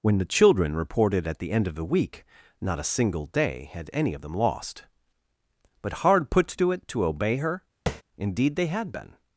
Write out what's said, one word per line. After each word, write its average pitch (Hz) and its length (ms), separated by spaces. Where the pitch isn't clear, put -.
When 107 160
the 95 80
children 95 500
reported 92 520
at 80 100
the 82 140
end 101 160
of 78 80
the 82 100
week, 147 400
not 87 200
a 73 40
single 82 440
day 71 440
had 85 220
any 135 220
of 71 80
them 76 120
lost. - 520
But - 240
hard 185 260
put 180 160
to 180 240
it 185 180
to 107 160
obey 87 320
her? 160 260
Indeed 104 360
they 175 140
had 190 240
been. 50 260